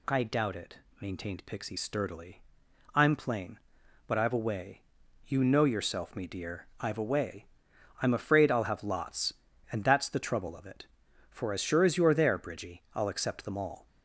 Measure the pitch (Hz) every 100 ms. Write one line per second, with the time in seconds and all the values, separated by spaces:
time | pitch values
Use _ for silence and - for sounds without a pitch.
0 | - 139 113 120 107 90 87 - _ _
1 | 98 92 104 90 - 101 - 92 - 107
2 | 95 82 87 - - _ _ _ - 147
3 | 147 151 - 110 90 - _ _ _ _
4 | - 110 117 120 110 98 92 101 _ _
5 | - _ - 135 127 143 151 107 - 95
6 | 85 101 90 92 85 85 - - 113 107
7 | 107 143 117 101 - _ _ _ - -
8 | 127 120 - 156 151 120 110 104 104 90
9 | 82 - - - _ _ - 113 101 135
10 | - 135 - 113 90 87 92 - - _
11 | _ _ _ - 117 98 - 156 185 175
12 | 165 147 151 92 - 82 87 85 _ -
13 | 101 - 113 - - 98 92 - _ _